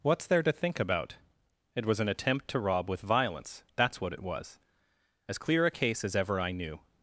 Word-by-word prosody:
What's 155 +3 +3
there 180 -3 +5
to 160 - +4
think 175 +3 -3
about? 90 -2 -1 0.6
It 120 - -2
was 110 -1 +2
an 110 -2 +1
attempt 130 +7 0
to 135 - -1
rob 95 -4 0
with 95 -1 -3
violence, 115 +3 0
that's - - +3
what - - -3
it - - -11
was; - - -7 0.7
as - - -3
clear 165 +2 +3
a - - +4
case 115 -7 0
as 100 - -3
ever 100 0 +1
I 90 0 -1
knew. 85 -4 -7
110 Hz, 215 wpm, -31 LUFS, 95-145 Hz, 0.7 s, there